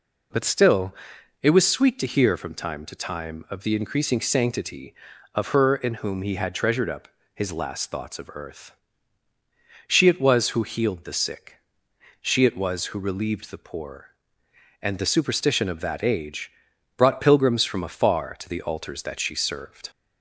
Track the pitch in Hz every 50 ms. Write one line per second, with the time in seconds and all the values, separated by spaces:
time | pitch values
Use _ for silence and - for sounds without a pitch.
0 | _ _ _ _ _ _ - 110 - - - - 202 180 113 95 92 95 - -
1 | - - - - _ _ _ _ - 147 160 185 180 - - - 262 262 254 -
2 | - 123 - 143 127 110 90 - - 82 80 - - 82 78 73 78 - - -
3 | - - 90 85 80 80 80 80 85 _ 98 92 - 107 107 104 104 - - 143
4 | 147 - 127 113 - - - 139 120 120 117 107 92 - - 69 67 - _ _
5 | - - - - - _ _ 107 101 - - 139 135 131 139 135 - 123 113 -
6 | - 104 95 95 95 101 98 90 95 92 90 - - 110 117 131 113 85 76 69
7 | _ - _ _ _ _ _ - 104 90 85 80 78 67 69 - - - - 69
8 | 64 - - - 71 - - 73 73 67 - - - - _ _ _ _ _ _
9 | _ _ _ _ _ _ _ _ _ _ _ _ _ _ - - _ - - -
10 | 185 180 170 - 135 135 127 120 113 - - 120 107 - - 117 113 107 92 85
11 | 80 73 73 - - - 73 - _ - - _ _ _ _ _ _ _ _ _
12 | _ - _ _ - - - 131 131 120 - 92 95 92 92 87 - - - 104
13 | 95 98 92 95 107 107 107 95 - - - - _ - - 82 76 71 67 71
14 | - - _ _ _ _ _ _ _ _ _ _ _ _ _ _ - 101 98 90
15 | 98 - - 165 147 - 117 - - 147 - - 107 95 85 82 90 82 78 76
16 | - 123 117 85 76 76 73 - - - _ _ _ _ _ _ _ _ _ -
17 | 127 135 131 - - 143 147 139 135 127 117 113 - - - 95 87 82 - -
18 | 127 107 90 80 71 67 67 - - - 85 87 - 85 82 78 - - 69 -
19 | - 71 69 - - - - - - - 85 69 69 - _ - - - _ _
20 | _ _ _ _